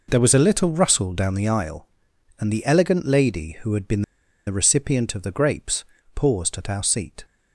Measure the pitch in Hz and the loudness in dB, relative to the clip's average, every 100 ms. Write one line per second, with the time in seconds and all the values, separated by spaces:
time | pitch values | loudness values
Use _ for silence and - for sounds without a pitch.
0 | - 123 120 135 175 208 180 160 185 - | 0 2 4 6 4 2 0 2 2 2
1 | 92 90 95 95 104 110 80 76 _ _ | -2 -2 -2 0 0 -2 -4 -10 _ _
2 | _ _ _ _ 107 110 - 160 175 180 | _ _ _ _ -2 -2 2 2 4 0
3 | 135 139 135 90 78 - 107 104 95 104 | 2 2 2 -2 -10 -8 -4 -4 -2 -2
4 | 104 _ _ _ - 98 - 147 - 131 | -2 _ _ _ -6 -2 0 0 0 -2
5 | 117 101 95 92 147 95 - - - _ | -2 -6 -8 -2 -2 -2 -6 -8 -8 _
6 | _ - 147 101 87 - - 101 - 113 | _ 0 0 2 -2 -4 -6 -4 -2 -4
7 | 78 - - _ _ | -6 -14 -20 _ _